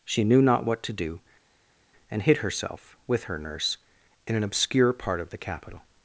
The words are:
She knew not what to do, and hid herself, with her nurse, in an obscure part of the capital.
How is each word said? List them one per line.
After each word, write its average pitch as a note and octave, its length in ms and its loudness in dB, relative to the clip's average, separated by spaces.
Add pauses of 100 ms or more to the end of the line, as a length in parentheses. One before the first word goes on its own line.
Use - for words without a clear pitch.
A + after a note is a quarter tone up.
She - 200 0
knew A#2+ 180 6
not B2+ 240 4
what A2+ 180 -2
to A#2+ 100 -8
do, E2+ 280 -6 (880)
and G#2+ 120 -4
hid D3+ 160 4
herself, - 600 -8 (100)
with A#2+ 180 -2
her E2 140 -6
nurse, D#2 380 -4 (500)
in A2+ 80 0
an G#2+ 80 2
obscure B2 480 2
part F#2+ 300 -4
of E2+ 80 -10
the - 80 -14
capital. - 480 -10 (200)